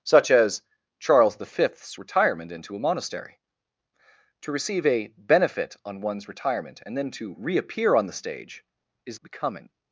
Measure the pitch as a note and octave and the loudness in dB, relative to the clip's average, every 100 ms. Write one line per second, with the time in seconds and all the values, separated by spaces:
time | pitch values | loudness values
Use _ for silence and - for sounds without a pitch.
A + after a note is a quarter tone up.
0 | - D3+ - B2+ A2 - _ _ _ _ | 8 6 8 6 6 0 _ _ _ _
1 | - C#3 A2 - G2 - C#3+ - - - | 4 6 6 2 -10 -2 -2 -2 -18 -16
2 | F#2+ F#3 G3+ E2+ E2 E2+ - G2+ C#3+ F3 | -4 0 0 -2 -10 -12 -10 -4 -2 -2
3 | - G2 - _ _ _ _ _ _ _ | -6 -10 -12 _ _ _ _ _ _ _
4 | _ _ _ _ - C#3+ - F#3+ D3 A#2+ | _ _ _ _ -8 -6 -4 -4 -2 -2
5 | G#2 _ G#2 E3 E3+ - E2 - G2+ G2 | -4 _ 2 4 4 -2 -8 -8 -14 -6
6 | G#2 G2+ G2+ G2 C#3 A#2 C#2 - - B2+ | -6 -6 -12 -6 -4 -4 -8 -16 -10 -8
7 | C#3 - G#2+ D#2+ B2 F3 - - A3+ C3 | -8 -8 -12 -10 -4 -4 -4 -2 2 2
8 | G2 - F#2 C2+ A1+ - _ _ _ _ | 2 -8 -10 -10 -14 -20 _ _ _ _
9 | - G#2+ - - C#3 F2 A1+ _ _ | -16 -16 -18 -8 -8 -8 -18 _ _